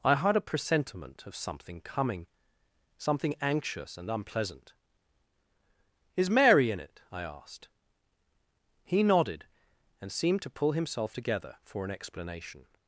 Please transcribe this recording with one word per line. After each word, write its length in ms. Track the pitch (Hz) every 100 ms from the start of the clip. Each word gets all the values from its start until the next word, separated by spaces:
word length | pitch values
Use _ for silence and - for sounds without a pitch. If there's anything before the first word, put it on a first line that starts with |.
I 120 | 131
had 200 | 143 185
a 60 | 208
presentiment 840 | - 147 - 160 135 92 65 67 104
of 80 |
something 440 | - - - - 87
coming, 460 | - - 131 92 85 _ _ _ _ _ _ _
something 380 | - 147 151 -
anxious 600 | 143 151 - - 71 -
and 100 | 90
unpleasant. 640 | 113 98 113 101 71 - _ _ _ _ _ _ _ _ _ _ _ _ _ _
"Is 120 | - 180
Mary 440 | 233 269 175 120
in 80 | 95
it?" 240 | 71 - _
I 100 | 90
asked. 480 | 85 73 - - - _ _ _ _ _ _ _ _ _ _ _
He 200 | - 185
nodded 420 | 208 185 123 80 - _ _ _ _ _
and 100 | 98
seemed 300 | - 165 190
to 80 | 131
pull 220 | - 147
himself 420 | 156 160 - 110
together 460 | - 120 104 67 -
for 200 | - 104
an 60 | 95
explanation. 760 | 95 - - 87 85 - 73 64 _